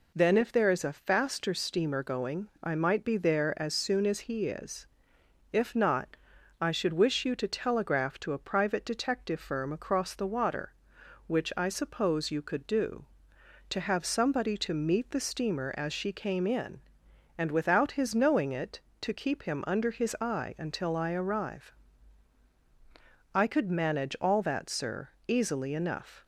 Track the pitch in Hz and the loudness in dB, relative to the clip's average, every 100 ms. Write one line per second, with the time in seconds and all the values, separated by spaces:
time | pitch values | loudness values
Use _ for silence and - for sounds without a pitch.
0 | _ 160 170 202 233 240 208 180 143 - | _ 2 6 6 4 4 4 2 0 -4
1 | - 196 269 - - 175 - 180 160 135 | 0 2 2 -2 -4 -4 -2 -2 0 -2
2 | 139 127 127 160 208 _ 170 160 165 208 | -2 -2 -2 -4 -8 _ -4 0 2 2
3 | - 220 170 156 151 - 156 - - 196 | 0 2 2 4 0 -2 -4 -4 0 2
4 | 202 202 - 226 165 - - - - _ | 2 -2 -4 -4 -2 -4 -10 -14 -16 _
5 | _ _ _ _ _ 202 240 233 196 131 | _ _ _ _ _ 0 0 2 4 2
6 | - - _ - - _ 165 160 185 160 | -2 -18 _ -20 -20 _ -2 2 0 4
7 | 240 - 262 247 196 - 254 240 - 139 | 4 4 -2 -2 -4 -2 0 0 2 0
8 | 131 - - 139 - 196 208 214 - 226 | 0 -4 -6 -6 0 0 2 0 -4 -4
9 | - 247 - 156 - 135 135 151 - 190 | -2 -4 -4 -6 -4 -4 -4 -6 0 0
10 | 185 - 196 226 214 - - _ _ - | 0 -4 -4 0 0 -2 -8 _ _ -20
11 | - - - 160 160 - 180 - 285 - | -20 -20 0 0 2 -2 -2 -2 -6 0
12 | 196 156 156 147 147 147 - 220 180 - | 2 2 0 -4 -4 -6 0 0 0 -4
13 | - - - - - - - 190 175 180 | -16 -20 -20 -20 -20 -20 -6 -6 0 0
14 | - - 254 269 220 208 - 156 156 185 | 0 2 2 2 0 -2 -2 0 2 2
15 | - 277 - - 240 151 131 - 147 - | 2 -4 -4 -2 -2 0 -4 -4 -6 -4
16 | 202 196 208 185 180 247 127 - - _ | -6 -4 -2 0 0 0 -4 -12 -20 _
17 | - - _ - 165 156 165 185 285 - | -20 -20 _ -4 0 2 4 4 4 0
18 | 254 220 277 262 139 131 175 - _ _ | 0 4 4 4 2 -2 -6 -10 _ _
19 | - 208 269 277 - 147 - 196 233 - | -6 -4 -2 -4 -2 -4 0 0 0 -2
20 | 226 - 233 196 117 - 156 - 175 165 | -4 -2 -2 -2 -4 -6 -8 -2 -2 0
21 | 165 175 185 214 151 - - - - _ | 0 0 0 -2 -4 -8 -18 -20 -20 _
22 | - - _ _ _ _ _ _ - - | -20 -20 _ _ _ _ _ _ -20 -20
23 | - - _ 190 226 311 208 170 160 151 | -20 -20 _ 0 2 2 0 0 2 0
24 | 135 - 185 208 170 135 - - 123 104 | -2 -2 2 2 2 -2 -4 -6 -4 -6
25 | - _ - 247 220 139 135 151 170 127 | -10 _ -2 0 0 -2 -2 -2 -2 -4
26 | - - | -8 -20